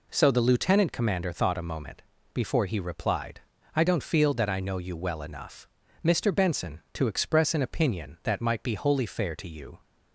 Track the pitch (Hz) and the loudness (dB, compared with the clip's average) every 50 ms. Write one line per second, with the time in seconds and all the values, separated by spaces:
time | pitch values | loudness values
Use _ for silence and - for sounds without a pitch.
0 | _ _ - - 175 143 123 123 117 123 127 120 - - 190 208 202 135 - - | _ _ 0 4 4 4 4 4 4 4 4 4 4 4 4 4 4 2 0 0
1 | 117 110 95 87 85 90 82 - 120 92 87 90 82 82 80 80 73 - - - | 0 0 0 0 -2 -4 -2 0 0 0 2 0 -4 -4 -6 -6 -8 -10 -14 -16
2 | - _ _ _ _ _ _ 127 110 - - 123 104 87 110 101 85 90 85 - | -20 _ _ _ _ _ _ -4 -2 0 2 0 0 2 -2 -2 -2 -4 -6 -2
3 | - 110 90 78 73 69 - - - _ _ _ _ _ _ 156 165 175 180 151 | -2 -2 0 0 -4 -8 -14 -16 -20 _ _ _ _ _ _ 0 2 2 2 0
4 | - - - 156 151 147 135 117 107 95 95 95 92 95 95 92 87 92 87 80 | 0 0 2 4 4 4 4 2 0 0 0 -2 -2 -2 -2 -2 -2 -4 -4 -2
5 | 87 90 80 78 76 80 78 - - - - - - _ _ _ _ _ _ - | -2 -2 -2 -4 -6 -8 -8 -10 -12 -12 -14 -18 -20 _ _ _ _ _ _ -2
6 | - 160 170 - - 208 165 190 190 180 147 - - 82 73 73 _ _ _ - | 0 2 2 2 2 0 2 4 2 2 2 -2 -4 -8 -10 -12 _ _ _ 0
7 | 139 113 - - - - - 156 156 - - 151 135 - - - 160 135 101 87 | 0 0 0 -2 -2 2 2 2 2 2 0 -2 -2 -2 0 0 0 0 0 -2
8 | 73 65 76 _ _ - 104 - 117 120 117 - _ 127 110 - - 143 143 135 | -6 -10 -14 _ _ -4 -2 0 0 -2 -2 0 _ -4 -4 0 0 0 2 2
9 | 120 - - - 107 87 78 - - 85 78 76 69 - - - _ _ _ _ | 0 -4 -2 -2 -2 -2 -4 -6 -10 -10 -10 -10 -12 -12 -14 -18 _ _ _ _
10 | _ _ | _ _